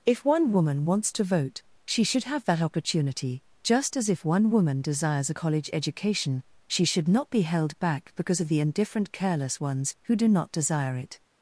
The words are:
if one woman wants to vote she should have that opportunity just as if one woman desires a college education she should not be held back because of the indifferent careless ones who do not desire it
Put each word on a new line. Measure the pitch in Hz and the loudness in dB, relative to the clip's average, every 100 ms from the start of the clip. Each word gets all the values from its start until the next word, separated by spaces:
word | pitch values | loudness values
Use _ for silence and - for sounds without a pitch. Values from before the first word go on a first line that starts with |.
if | - 240 | 2 2
one | 277 320 302 | 2 2 4
woman | 196 156 139 | 4 2 0
wants | 151 202 214 | 0 0 0
to | - | -4
vote | 185 185 131 - _ - | 0 0 0 -6 _ -20
she | - - | -6 0
should | 208 262 | 0 0
have | 247 294 | -2 -4
that | - 165 | 0 0
opportunity | 165 170 - 170 139 131 131 127 _ _ | 0 -2 -2 0 0 -2 -6 -6 _ _
just | - 240 277 | 0 0 0
as | 269 214 | -2 -2
if | 175 | 0
one | 156 185 220 | 0 2 4
woman | 220 160 135 | 4 2 0
desires | 135 147 156 143 139 | -2 -2 0 0 -2
a | |
college | 151 165 151 - | -2 0 -2 -2
education | 160 147 - 208 202 139 131 - - _ | -4 -4 -4 -4 -2 -2 -4 -6 -20 _
she | - | 0
should | 170 196 160 | 2 2 2
not | 220 294 | 2 2
be | 240 | 0
held | 160 170 156 - | 0 0 0 -2
back | 175 143 - | -2 -2 -6
because | - 175 175 | -8 -2 -2
of | 160 | 2
the | 156 | 2
indifferent | 151 151 208 220 196 | 2 0 -2 -2 -4
careless | - 190 160 131 - | -4 -2 0 -2 -4
ones | 143 135 139 - | -4 -2 -4 -8
who | - | -2
do | 220 226 | 2 4
not | 190 - | 4 2
desire | 170 151 156 131 127 | -4 -2 0 -2 -4
it | - - _ _ | -8 -16 _ _